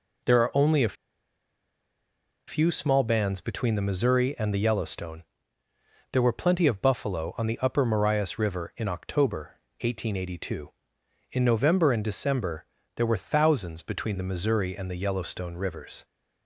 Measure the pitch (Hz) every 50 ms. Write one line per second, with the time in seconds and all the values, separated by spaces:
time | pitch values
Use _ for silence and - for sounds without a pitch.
0 | _ _ _ _ _ - 123 120 117 120 - 139 143 151 160 147 123 107 - _
1 | _ _ _ _ _ _ _ _ _ _ _ _ _ _ _ _ _ _ _ _
2 | _ _ _ _ _ _ _ _ _ - - - 156 170 - - - 143 135 139
3 | 127 113 117 110 104 98 95 - _ - - - - 117 110 104 98 101 95 90
4 | 117 123 127 127 127 131 143 - 110 104 101 101 104 110 110 101 85 - - -
5 | 92 82 80 82 - _ _ _ _ _ _ _ _ _ _ _ _ _ _ _
6 | _ _ - 131 120 123 117 - - 175 180 170 180 139 107 95 - 131 127 -
7 | - 110 92 82 80 87 - - 113 110 117 - 127 127 _ 147 131 117 110 107
8 | 104 104 107 107 101 - - - 110 104 87 90 82 - _ - 113 101 90 85
9 | - - - 151 143 123 98 80 76 - _ _ _ _ _ _ - 120 117 -
10 | - 113 101 95 92 90 90 82 - - 107 80 73 - _ _ _ _ _ _
11 | _ _ _ _ _ _ - 127 123 123 117 107 123 151 180 190 170 143 123 110
12 | 104 107 101 - - 143 139 131 101 87 80 78 - _ _ _ _ _ _ -
13 | 120 113 113 - - - - 151 151 160 156 117 95 85 82 82 - - 104 -
14 | - 113 101 95 92 92 95 87 87 110 113 107 95 92 90 - 95 92 90 90
15 | 95 98 98 95 90 - - - 90 87 85 87 95 92 80 78 69 - - -
16 | - _ _ _ _ _ _ _ _